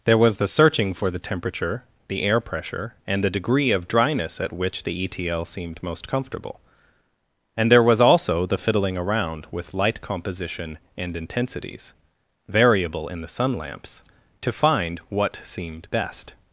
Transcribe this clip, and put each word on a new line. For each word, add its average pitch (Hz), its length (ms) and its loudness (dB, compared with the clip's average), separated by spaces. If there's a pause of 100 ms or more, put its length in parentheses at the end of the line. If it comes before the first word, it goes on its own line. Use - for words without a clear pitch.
There 113 120 6
was 113 200 4
the 104 100 0
searching 110 480 4
for 95 160 -2
the 87 80 -6
temperature, 90 640 -4 (240)
the - 160 -4
air 107 160 2
pressure - 560 -6 (120)
and 98 160 0
the 98 60 2
degree 117 420 0
of 92 160 0
dryness 117 540 0
at - 100 -2
which 90 320 -4
the 87 100 -4
E 92 140 -4
T 87 220 -6
L 82 160 -2
seemed 85 360 -10
most 85 260 -8
comfortable. - 520 -6 (960)
And 113 160 2
there 120 120 10
was 113 180 6
also 120 440 6
the 95 120 0
fiddling 98 400 0
around 87 540 -4
with 85 240 -8
light 101 260 0
composition 87 760 -6 (200)
and 87 180 -6
intensities, 90 760 -6 (560)
variable 90 580 4
in 85 140 -8
the 80 60 -8
sun 127 260 -2
lamps, 73 500 -8 (380)
to 120 120 -2
find 92 560 0
what 101 340 -2
seemed 80 480 -8
best. - 440 -4 (180)